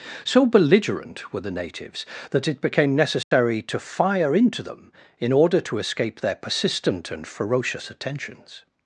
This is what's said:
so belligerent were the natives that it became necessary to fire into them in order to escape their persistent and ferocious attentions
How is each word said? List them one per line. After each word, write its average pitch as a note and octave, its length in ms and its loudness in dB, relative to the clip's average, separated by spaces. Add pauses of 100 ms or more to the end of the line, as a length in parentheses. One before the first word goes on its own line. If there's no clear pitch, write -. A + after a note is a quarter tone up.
(240)
so C4 240 4
belligerent C#3 840 2
were G2+ 100 -6
the G2 100 -6
natives F2 560 -10 (240)
that C3+ 160 0
it D#3 120 -4
became C#3+ 360 2
necessary B2+ 680 2
to - 160 -6
fire F3 560 0
into G#3+ 280 4
them - 280 -14 (280)
in A#2+ 120 0
order E3 300 6
to - 160 -6
escape G#2+ 440 -4
their F#2+ 140 0
persistent - 760 -4
and D#2 160 -10
ferocious - 640 -4
attentions - 720 -10 (220)